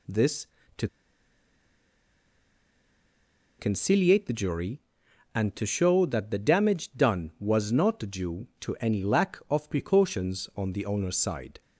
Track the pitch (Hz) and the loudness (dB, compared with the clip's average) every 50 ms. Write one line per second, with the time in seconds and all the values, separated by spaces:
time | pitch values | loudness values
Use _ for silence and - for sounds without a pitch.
0 | _ - 98 107 117 151 - - - _ _ _ _ _ _ - - 101 _ _ | _ -4 0 2 2 2 0 -6 -10 _ _ _ _ _ _ -6 -6 -6 _ _
1 | _ _ _ _ _ _ _ _ _ _ _ _ _ _ _ _ _ _ _ _ | _ _ _ _ _ _ _ _ _ _ _ _ _ _ _ _ _ _ _ _
2 | _ _ _ _ _ _ _ _ _ _ _ _ _ _ _ _ _ _ _ _ | _ _ _ _ _ _ _ _ _ _ _ _ _ _ _ _ _ _ _ _
3 | _ _ _ _ _ _ _ _ _ _ _ _ - 202 196 - - - 196 202 | _ _ _ _ _ _ _ _ _ _ _ _ -2 -2 -2 0 2 2 4 4
4 | 185 175 190 208 - - 120 110 101 92 85 85 87 98 127 - _ _ _ _ | 6 4 4 4 2 -4 -4 -2 -2 -2 -2 -2 -4 -4 -6 -10 _ _ _ _
5 | _ _ _ _ _ _ _ 117 107 101 - - 113 101 - - 170 175 180 185 | _ _ _ _ _ _ _ -2 -2 -2 -2 -2 -4 -4 0 2 2 4 4 2
6 | 185 147 123 110 101 107 - 104 107 127 160 196 208 214 202 160 - - _ 127 | 2 2 0 -4 -2 -2 -6 0 2 2 4 4 4 2 0 0 -4 -14 _ 2
7 | 139 117 98 90 82 80 - _ 101 104 110 110 104 101 113 135 180 220 220 _ | 2 2 2 0 -4 -8 -10 _ 0 2 2 2 2 2 2 2 2 2 0 _
8 | - 98 95 95 92 85 85 90 120 _ _ _ - - - - - 113 110 101 | -10 -8 -6 -6 -4 -4 -6 -8 -10 _ _ _ -8 -8 -6 -2 0 0 0 0
9 | 95 101 113 151 190 - - - - _ 143 151 - _ - 143 - - 190 196 | 0 2 2 2 0 -2 -6 -20 -6 _ -4 -4 -4 _ -6 -6 -2 2 4 4
10 | 196 180 - - 92 92 92 - - - _ - 98 95 90 101 - 101 101 101 | 4 2 0 -4 -4 -4 -4 -6 -8 -10 _ -6 -6 -4 -4 -4 -4 -2 -2 -2
11 | 98 92 87 - - 101 82 69 65 73 - - _ _ _ | -2 -2 -2 -2 -2 -2 -4 -6 -10 -14 -18 -20 _ _ _